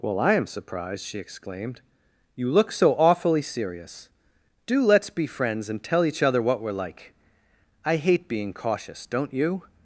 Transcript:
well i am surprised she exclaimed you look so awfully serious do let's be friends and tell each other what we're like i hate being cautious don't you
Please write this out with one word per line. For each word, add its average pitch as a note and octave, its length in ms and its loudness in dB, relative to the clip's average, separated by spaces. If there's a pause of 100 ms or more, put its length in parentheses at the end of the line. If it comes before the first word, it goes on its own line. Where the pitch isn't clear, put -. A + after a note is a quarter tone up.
well G2+ 180 -2
i D#3 140 4
am D3+ 140 0
surprised F#2 580 -10
she - 140 -10
exclaimed G2+ 640 -12 (540)
you B2 140 -4
look G3 220 4
so D3 240 4
awfully E3 480 4
serious F2 640 -8 (560)
do C4 180 2
let's G#3 280 6
be D#3+ 160 -2
friends A2 420 -4
and G#2+ 140 -6
tell E3+ 200 0
each D3+ 200 0
other B2+ 180 2
what A#2 200 0
we're A2 100 -6
like F#2 420 -8 (720)
i D#3+ 120 2
hate F3 300 2
being G#2 260 -4
cautious - 520 -6
don't C#3 280 -4
you E3 300 -2 (220)